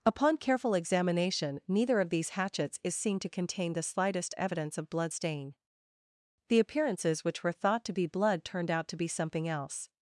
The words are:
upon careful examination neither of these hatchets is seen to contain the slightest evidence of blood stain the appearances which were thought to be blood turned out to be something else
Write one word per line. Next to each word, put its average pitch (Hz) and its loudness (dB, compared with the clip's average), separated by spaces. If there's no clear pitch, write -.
upon 294 4
careful 262 0
examination 175 0
neither 220 4
of 180 2
these 165 0
hatchets 185 -4
is 180 -2
seen 196 0
to 180 -6
contain 175 -2
the 160 -2
slightest 185 -2
evidence 165 -4
of 156 -8
blood 165 -2
stain 143 -6
the 226 8
appearances 220 0
which 165 -2
were 170 0
thought 214 0
to 196 -4
be 175 0
blood 190 0
turned 170 -4
out 165 0
to 165 -10
be 165 -2
something 160 -2
else 147 -6